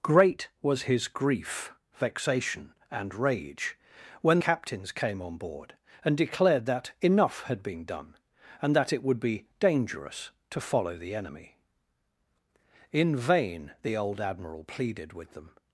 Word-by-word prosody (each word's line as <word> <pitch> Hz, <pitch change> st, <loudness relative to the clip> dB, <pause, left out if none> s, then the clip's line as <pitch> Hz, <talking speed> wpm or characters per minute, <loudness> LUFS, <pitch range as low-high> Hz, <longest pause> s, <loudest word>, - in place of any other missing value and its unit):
Great 185 Hz, +4 st, +6 dB
was 140 Hz, -3 st, +1 dB
his 125 Hz, -3 st, +2 dB
grief, 135 Hz, -3 st, -2 dB, 0.2 s
vexation, -, -, -1 dB, 0.2 s
and 100 Hz, -2 st, -6 dB
rage, 110 Hz, -, -2 dB, 0.4 s
when 165 Hz, +1 st, +7 dB
captains 160 Hz, -, -1 dB
came 100 Hz, -5 st, -3 dB
on 85 Hz, -2 st, -9 dB
board -, -, -11 dB, 0.3 s
and 150 Hz, -2 st, +3 dB
declared 165 Hz, -6 st, +4 dB
that 125 Hz, -1 st, -2 dB
enough 190 Hz, +2 st, +4 dB
had 125 Hz, -7 st, -4 dB
been 85 Hz, -5 st, -8 dB
done, -, -, -10 dB, 0.5 s
and 145 Hz, +2 st, +3 dB
that -, -, +4 dB
it -, -, -1 dB
would 130 Hz, -3 st, +2 dB
be 110 Hz, -3 st, -2 dB
dangerous 145 Hz, -, 0 dB, 0.2 s
to -, -, -4 dB
follow 85 Hz, 0 st, -1 dB
the 85 Hz, +4 st, -9 dB
enemy. 105 Hz, -4 st, -10 dB, 1.3 s
In 160 Hz, 0 st, +4 dB
vain 120 Hz, -, +1 dB
the 110 Hz, -, -1 dB
old 100 Hz, 0 st, -3 dB
admiral 85 Hz, -6 st, -6 dB
pleaded 110 Hz, -5 st, -6 dB
with 85 Hz, -2 st, -15 dB
them. -, -, -17 dB
120 Hz, 140 wpm, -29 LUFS, 95-150 Hz, 1.3 s, when